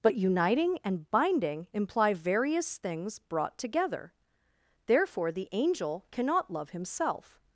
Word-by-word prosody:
But 225 - +5
uniting 220 - +3
and 185 -7 -3
binding 220 - +2
imply 210 +1 +2
various 235 - 0
things 190 +3 -6
brought 160 -2 -4
together. 335 +9 -2 0.7
Therefore 365 - +3
the 190 +3 -7
angel 200 - -1
cannot 285 - +1
love 150 -3 -6
himself. 185 - -4
210 Hz, 120 wpm, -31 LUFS, -, 0.7 s, But